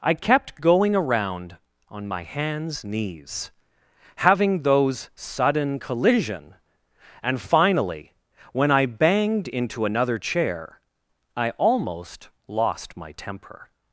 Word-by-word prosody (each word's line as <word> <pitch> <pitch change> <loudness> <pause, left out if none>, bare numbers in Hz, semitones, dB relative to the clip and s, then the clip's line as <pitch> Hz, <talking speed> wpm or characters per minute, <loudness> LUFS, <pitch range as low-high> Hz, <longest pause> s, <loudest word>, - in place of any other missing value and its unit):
I 165 - +3
kept 250 - +2
going 185 +5 +4
around 100 - -2 0.3
on 105 -1 -11
my 95 -3 -6
hands 150 - -5
knees, 100 -8 -7 0.7
having 195 -2 +4
those 140 -2 +2
sudden 145 -1 -1
collision, 125 - 0 0.7
and 130 0 -1
finally 160 - +2 0.4
when 140 +3 +2
I 135 -1 +5
banged 200 - +1
into 120 -3 -4
another 115 +2 0
chair 90 - -3 0.6
I 115 -1 -1
almost 195 - -2 0.2
lost - - -3
my - - -13
temper. 100 0 -14
135 Hz, 110 wpm, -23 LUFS, 105-170 Hz, 0.7 s, I